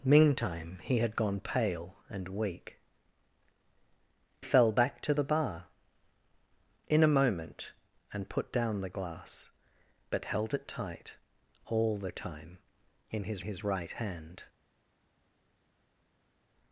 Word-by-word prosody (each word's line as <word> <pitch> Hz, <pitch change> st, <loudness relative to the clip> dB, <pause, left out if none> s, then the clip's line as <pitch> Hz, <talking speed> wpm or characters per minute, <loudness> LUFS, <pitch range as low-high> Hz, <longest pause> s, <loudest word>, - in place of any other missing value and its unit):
Meantime 130 Hz, -, +5 dB
he 130 Hz, -, +1 dB
had 115 Hz, -1 st, +1 dB
gone 100 Hz, -3 st, +1 dB
pale 95 Hz, -5 st, -2 dB
and 95 Hz, -2 st, -6 dB
weak. 95 Hz, -2 st, -5 dB, 1.6 s
Fell 120 Hz, -4 st, +6 dB
back 120 Hz, +4 st, +2 dB
to 150 Hz, -, +2 dB
the 145 Hz, 0 st, +2 dB
bar, 140 Hz, -, -1 dB, 1.2 s
in 155 Hz, +1 st, +5 dB
a 155 Hz, -2 st, +7 dB
moment, 110 Hz, -13 st, +1 dB, 0.4 s
and 100 Hz, -2 st, -5 dB
put -, -, -3 dB
down 115 Hz, -5 st, 0 dB
the 95 Hz, -, -4 dB
glass, 90 Hz, -3 st, -7 dB, 0.6 s
but -, -, -2 dB
held 110 Hz, +1 st, -1 dB
it -, -, -2 dB
tight, -, -, -6 dB, 0.5 s
all 110 Hz, -1 st, +2 dB
the 95 Hz, -2 st, -5 dB
time, 80 Hz, +1 st, -8 dB, 0.5 s
in 110 Hz, -2 st, -3 dB
his 95 Hz, -4 st, -5 dB
his 100 Hz, -1 st, -7 dB
right 95 Hz, -4 st, -2 dB
hand. 90 Hz, -6 st, -7 dB
105 Hz, 115 wpm, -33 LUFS, 90-120 Hz, 1.6 s, a